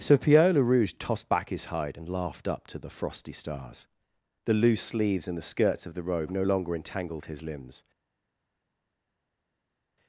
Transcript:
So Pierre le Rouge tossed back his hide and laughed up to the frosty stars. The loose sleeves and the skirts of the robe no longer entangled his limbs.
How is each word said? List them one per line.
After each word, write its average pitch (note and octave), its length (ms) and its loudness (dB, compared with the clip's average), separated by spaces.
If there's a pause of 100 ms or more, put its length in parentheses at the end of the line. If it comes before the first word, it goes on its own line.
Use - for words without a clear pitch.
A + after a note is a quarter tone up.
So D3 160 6
Pierre D#3 340 6
le D3+ 120 4
Rouge A#2+ 340 4
tossed - 320 -4
back F2+ 220 0
his F2 160 -4
hide D2+ 320 -4
and E2 100 -12
laughed F2+ 400 -4
up - 200 -4
to - 100 -12
the C#2+ 100 -10
frosty - 460 -8
stars. C2+ 520 -10 (600)
The A#2 80 2
loose A2 280 4
sleeves G2+ 460 -2
and F2 80 -4
the D#2+ 60 -6
skirts - 440 0
of E2+ 80 -10
the F2 80 -6
robe E2+ 300 -2
no F#2+ 140 -2
longer F#2+ 340 0
entangled D#2+ 520 -6
his D2+ 160 -10
limbs. C#2+ 420 -10 (2250)